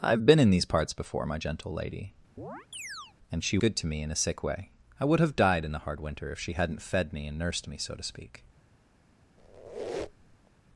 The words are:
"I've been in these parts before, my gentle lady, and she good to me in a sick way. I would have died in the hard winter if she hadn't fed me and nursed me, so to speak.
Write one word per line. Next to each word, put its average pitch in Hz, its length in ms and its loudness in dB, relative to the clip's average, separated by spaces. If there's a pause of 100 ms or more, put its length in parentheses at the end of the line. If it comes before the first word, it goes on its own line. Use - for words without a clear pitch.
"I've 113 220 2
been 156 140 10
in 123 100 8
these 90 160 6
parts 78 280 2
before, - 340 -6
my 76 100 -2
gentle 80 360 -6
lady, - 420 -8 (1160)
and 85 140 -4
she - 140 0
good 107 200 2
to - 100 -4
me 76 160 -2
in 76 80 -6
a 78 60 -4
sick - 260 -2
way. 78 280 -4 (300)
I 131 60 0
would 160 120 4
have 165 160 4
died 92 300 4
in 76 80 -4
the 76 60 -4
hard 73 200 -6
winter 71 320 -8
if 73 80 -8
she - 140 -8
hadn't 80 300 -2
fed 90 300 -2
me 73 140 -6
and 73 120 -8
nursed 85 300 -4
me, 71 100 -12
so - 160 -8
to - 80 -12
speak. - 420 -14 (2250)